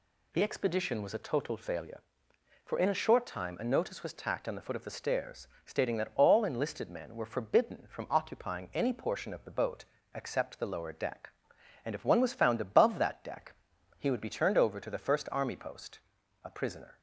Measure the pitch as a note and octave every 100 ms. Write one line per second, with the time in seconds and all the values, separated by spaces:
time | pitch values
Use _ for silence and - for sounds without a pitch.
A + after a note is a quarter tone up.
0 | _ _ _ D#3+ G#3 - G3 F3+ - A2+
1 | G2+ A2 - D3+ - A2 - F2 E2 -
2 | _ _ _ _ _ _ - - F#3+ F#3+
3 | - A#3+ A#3+ - F2+ F2+ A#2 C#3 F3+ F3+
4 | E3 - - F#2+ - G2+ - A2+ G#2 -
5 | C#3+ A2 B1 - - - - - B2 A2+
6 | - - D3 G#3+ G#3 B2 D3 - F#2 E2+
7 | D#2 A2 A2 C3 A2 A3 A#3 - G#2 -
8 | G#2+ D3+ - - G2+ F2+ F#2 - A#3 -
9 | A#2+ G2+ - F2 - F2 G#2+ - - _
10 | _ - - C3 - - G#2+ F2+ E2 D#2
11 | F2 - - _ _ - - - A2+ G2+
12 | A#2 G3+ B3 - C#3+ A#2 G2 D3 A3+ F#3
13 | F2 - - - - - _ _ _ _
14 | C#3 A#2+ A2 - E3+ G3 A2+ G2+ G#2+ G2
15 | - C#3+ - C#3 C3+ F#2 - - - -
16 | _ _ _ _ - - B2+ E2+ - -